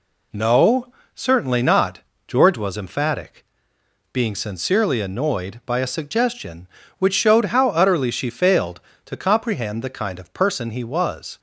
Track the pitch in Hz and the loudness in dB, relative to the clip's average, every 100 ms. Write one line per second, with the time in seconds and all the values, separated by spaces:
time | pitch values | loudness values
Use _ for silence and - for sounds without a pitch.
0 | _ _ _ 101 110 123 175 247 - _ | _ _ _ -2 4 6 6 4 -2 _
1 | _ - - 254 135 123 131 190 95 92 | _ -8 0 0 2 0 4 2 2 -4
2 | _ _ _ 123 180 151 101 95 95 - | _ _ _ 4 4 4 -4 -6 -6 -4
3 | 151 113 80 _ _ _ _ _ _ _ | -2 -4 -8 _ _ _ _ _ _ _
4 | _ 127 113 101 107 92 - 196 208 120 | _ -2 -2 -4 -8 -8 -2 0 0 -2
5 | 98 101 151 104 92 107 - 123 131 - | -2 -4 -2 -2 -4 -10 -4 -4 -2 -6
6 | 147 226 240 - 95 82 90 - - _ | -4 -2 -2 -2 -12 -12 -16 -20 -20 _
7 | 190 - 220 220 196 233 262 160 190 170 | 0 2 4 4 2 0 0 2 2 2
8 | 127 - 123 - 180 175 87 87 _ _ | -2 -2 -6 0 2 2 0 -8 _ _
9 | - - 185 220 233 156 110 110 117 - | -14 -6 0 0 0 -4 -4 -4 -6 -6
10 | 104 92 90 - 135 - 117 117 117 151 | -6 -6 -14 -2 0 0 -6 -6 -4 -2
11 | 156 78 - - | -2 -4 -14 -16